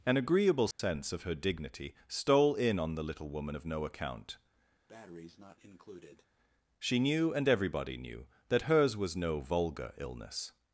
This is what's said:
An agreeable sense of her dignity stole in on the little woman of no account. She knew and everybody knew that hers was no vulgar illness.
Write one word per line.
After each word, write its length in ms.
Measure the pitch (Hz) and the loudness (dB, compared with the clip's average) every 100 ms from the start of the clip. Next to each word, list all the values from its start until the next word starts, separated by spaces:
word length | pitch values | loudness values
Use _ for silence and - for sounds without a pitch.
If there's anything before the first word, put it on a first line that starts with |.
An 140 | - 135 | 2 2
agreeable 500 | 123 180 202 143 110 | 4 4 6 4 2
sense 460 | - 101 78 71 | 2 -2 -2 -4
of 100 | 87 | -6
her 120 | 87 | -4
dignity 580 | 78 95 82 71 - 71 - _ | -2 0 -2 -6 -8 -12 -12 _
stole 480 | - - 139 147 | -4 4 6 6
in 240 | 143 120 95 | 4 2 2
on 160 | 80 | 0
the 80 | 78 | -2
little 260 | 78 78 76 | -4 -6 -6
woman 260 | 73 73 | -6 -6
of 120 | 73 | -6
no 200 | 80 78 | -4 -4
account. 520 | 76 - 69 58 53 - _ _ _ _ _ 110 104 85 85 101 98 95 104 95 - 90 78 69 _ _ _ _ _ _ | -4 -6 -8 -8 -14 -18 _ _ _ _ _ -20 -16 -16 -16 -18 -20 -20 -20 -20 -18 -18 -18 -20 _ _ _ _ _ _
She 220 | - 123 | 0 2
knew 340 | 135 156 165 | 2 2 0
and 140 | 147 139 | 2 4
everybody 500 | 113 95 78 67 62 | 4 2 -2 -4 -8
knew 300 | 62 58 60 _ _ | -10 -12 -16 _ _
that 140 | 120 | 0
hers 340 | - 160 139 107 | 4 4 4 2
was 200 | 95 85 | -2 0
no 240 | 85 76 | 0 -2
vulgar 540 | 65 87 85 73 60 - | 0 0 0 -2 -12 -10
illness. 540 | 69 62 52 - - _ _ | -10 -10 -10 -10 -12 _ _